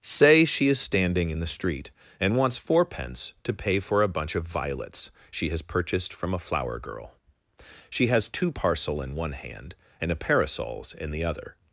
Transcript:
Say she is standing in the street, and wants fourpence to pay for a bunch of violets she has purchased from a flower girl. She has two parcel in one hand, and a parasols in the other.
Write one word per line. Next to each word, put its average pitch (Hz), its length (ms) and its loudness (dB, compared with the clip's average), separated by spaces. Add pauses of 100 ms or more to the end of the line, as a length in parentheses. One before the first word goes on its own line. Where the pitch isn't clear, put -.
Say 160 440 8
she 139 220 2
is 139 120 4
standing 90 500 2
in 78 100 -4
the 82 80 -2
street, 76 440 -2 (280)
and 98 160 2
wants 127 220 2
fourpence 160 760 -2 (100)
to - 100 -2
pay 98 260 0
for 101 220 2
a 104 60 4
bunch 80 280 -4
of 80 120 -2
violets 71 640 -4 (180)
she - 200 -2
has 82 120 -2
purchased - 520 -2
from 90 200 -4
a 90 60 -2
flower 62 400 -4
girl. 55 340 -12 (760)
She - 180 2
has 117 200 4
two - 260 -2
parcel 76 500 0
in 67 140 -6
one 78 180 -4
hand, - 420 -14 (240)
and 85 120 -2
a 82 40 0
parasols 69 800 -2
in 78 160 -6
the 78 140 -2
other. - 320 -6 (160)